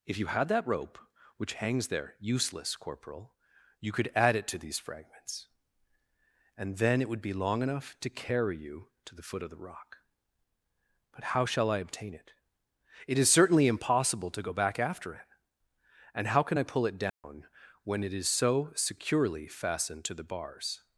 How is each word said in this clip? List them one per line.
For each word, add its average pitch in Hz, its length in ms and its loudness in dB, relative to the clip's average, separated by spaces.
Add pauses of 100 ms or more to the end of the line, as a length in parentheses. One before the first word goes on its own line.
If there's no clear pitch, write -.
"If 95 120 -4
you 101 100 -2
had 120 200 2
that 214 200 0
rope 85 300 -2 (400)
which - 180 -4
hangs 117 320 -2
there 73 320 -4
useless, 104 560 -2
Corporal, 78 600 -12 (440)
you 104 120 -6
could 110 240 0
add 117 200 6
it 101 120 -2
to 95 100 -6
these 80 220 -8
fragments, - 680 -14 (1080)
and 98 200 -6
then 120 240 4
it 120 80 -2
would 110 120 -4
be 101 120 -4
long 95 280 2
enough 139 380 -4
to 127 100 -6
carry 117 480 -2
you 76 320 -12 (160)
to - 100 -18
the 87 80 -16
foot 92 200 -6
of 85 60 -10
the 80 80 -14
rock. 85 420 -16 (1120)
But - 240 -8
how 127 100 4
shall 117 240 2
I 104 100 2
obtain 92 340 -8
it? - 200 -18 (760)
It 131 100 2
is 135 140 6
certainly 165 360 8
impossible 117 640 2
to 104 120 -6
go 92 100 -6
back 101 260 2
after 120 340 -4
it! - 120 -18 (880)
and 104 140 -2
how 131 160 6
can 151 160 2
I 139 60 2
pull 123 240 2
it 95 100 -2
down 78 480 -6 (380)
when 101 200 -2
it 98 120 -4
is 95 120 -4
so 135 480 2
securely 90 720 0
fastened 80 580 -4
to 92 100 -6
the 80 80 -10
bars?" 80 580 -8 (160)